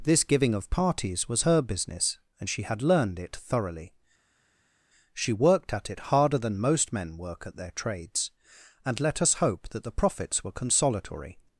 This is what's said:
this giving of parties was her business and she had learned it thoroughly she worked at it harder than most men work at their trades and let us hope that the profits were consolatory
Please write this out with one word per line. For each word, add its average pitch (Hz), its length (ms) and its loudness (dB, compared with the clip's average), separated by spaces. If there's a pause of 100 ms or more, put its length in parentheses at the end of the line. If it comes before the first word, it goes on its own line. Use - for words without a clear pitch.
this 160 200 6
giving 131 320 4
of 98 160 -4
parties 156 580 0
was 117 140 -2
her 165 200 4
business - 580 -4 (200)
and 95 100 -6
she - 140 -4
had 110 200 -4
learned 131 360 2
it 87 160 -10
thoroughly 90 600 -4 (1200)
she - 180 -2
worked 147 400 4
at 107 200 -6
it - 200 -6
harder 139 280 4
than 110 180 -2
most 139 340 0
men 85 260 -6
work 87 280 -10
at 92 120 -12
their 87 140 -10
trades - 600 -6 (540)
and 127 140 -2
let 147 220 0
us - 200 2
hope 117 280 0
that 107 140 -8
the 117 80 -8
profits - 520 -2
were 98 80 -6
consolatory 101 920 -2 (180)